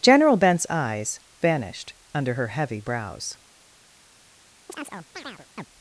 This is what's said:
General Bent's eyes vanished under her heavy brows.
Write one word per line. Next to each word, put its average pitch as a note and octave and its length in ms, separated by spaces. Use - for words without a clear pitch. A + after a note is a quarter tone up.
General C#4 340
Bent's F3+ 320
eyes A2+ 520
vanished C#3+ 500
under C3 180
her A#2+ 160
heavy A#2 320
brows. G#2+ 580